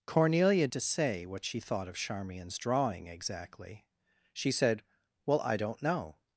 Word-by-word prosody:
Cornelia 165 +1 +5
to 135 - -3
say 115 - +1
what 95 +1 -10
she 115 - -3
thought 95 -4 -4
of 90 - -13
Charmian's 90 -3 -6
drawing, 120 -8 0
exactly. 85 0 -9 0.5
She 135 - 0
said, 110 -4 +3 0.4
"Well, 145 +1 +4
I 110 - 0
don't 105 +3 -4
know." 150 - -2
115 Hz, 150 wpm, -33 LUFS, 95-145 Hz, 0.5 s, Cornelia